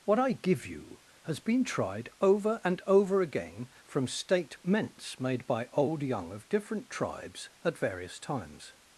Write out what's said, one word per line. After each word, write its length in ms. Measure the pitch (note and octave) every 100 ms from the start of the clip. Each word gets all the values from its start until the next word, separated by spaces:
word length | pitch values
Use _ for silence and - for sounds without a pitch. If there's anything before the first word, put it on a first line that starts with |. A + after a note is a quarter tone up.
What 140 | - A3
I 140 | C4
give 340 | F#3+ F#3 E3
you 360 | - D#2 - - - -
has 140 | - D3
been 240 | - B3
tried 460 | B3 - G2+ G2+ B2 -
over 400 | G3 G#3 G#3 A3
and 180 | F3+ F3+ -
over 340 | G3 G3 G3
again 480 | F3 G#2 E2+ F#2+ B2+ -
from 240 | - D3 B2+
state 500 | - - F#3 D#3+ -
ments 560 | F3 G#3 D#3+ - - -
made 260 | C3 B2+
by 240 | - A#2 B2+
old 300 | - C3+ D#3+
young 280 | C#3 A2+ E2+
of 180 | G#2+ -
different 400 | G#3 G#3 A3 -
tribes 600 | - F#2+ - - - - -
at 120 | F3 -
various 440 | B2+ F#2 F2+ -
times. 540 | - C#3 D#2+ C#2+ - - -